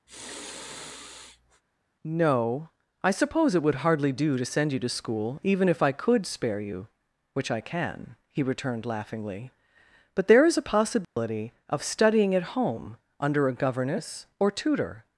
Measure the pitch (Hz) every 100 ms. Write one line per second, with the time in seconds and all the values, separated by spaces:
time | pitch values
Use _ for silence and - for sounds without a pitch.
0 | _ - - - - - - - - -
1 | - - - - _ _ _ _ _ _
2 | 160 165 160 127 117 131 160 _ _ _
3 | 180 202 294 320 302 180 147 135 165 156
4 | 143 131 156 127 123 - 151 131 123 -
5 | - 110 110 143 190 190 190 160 147 135
6 | - 240 180 - 120 101 104 92 110 _
7 | _ _ _ 139 - 113 - 170 127 -
8 | - - _ - 131 127 135 117 117 110
9 | 104 113 104 95 127 _ _ _ _ _
10 | _ - 185 226 330 320 - 208 220 226
11 | 175 - 113 110 110 _ - 147 - -
12 | 220 220 196 185 170 262 214 117 - 110
13 | _ _ 143 147 135 127 135 127 127 147
14 | - - - _ 202 202 302 262 92 101
15 | _